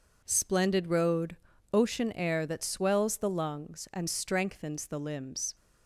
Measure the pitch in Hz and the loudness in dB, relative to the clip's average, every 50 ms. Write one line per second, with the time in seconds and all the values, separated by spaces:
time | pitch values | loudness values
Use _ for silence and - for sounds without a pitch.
0 | _ _ _ _ _ - - - - - 190 185 185 196 196 190 175 165 170 165 | _ _ _ _ _ -2 -2 -2 0 2 2 4 4 4 4 2 2 4 2 4
1 | 170 170 170 165 165 165 170 - - - - _ _ _ - 208 240 220 - - | 4 4 2 2 0 -4 -8 -16 -20 -20 -20 _ _ _ 4 4 4 4 2 -2
2 | 240 226 - - 180 170 165 160 160 151 165 - - - - - 185 190 202 202 | -2 -2 -2 -2 0 0 2 0 0 -2 -4 -4 -4 -6 -2 0 2 4 4 4
3 | 214 214 - - - 202 190 170 160 151 147 147 151 165 165 - - - - 180 | 2 2 0 -2 -2 -2 0 0 -2 -2 -4 -6 -10 -12 -12 -14 -14 -10 -6 -4
4 | 170 160 - - - - 190 185 190 196 - - - 156 151 147 - - 156 147 | -4 -2 -4 -4 -2 0 0 0 0 0 -4 -6 -8 -6 -6 -6 -6 -6 -6 -6
5 | 147 151 151 139 131 131 - - - - - _ _ _ _ _ _ | -4 -4 -6 -6 -6 -8 -8 -6 -6 -6 -8 _ _ _ _ _ _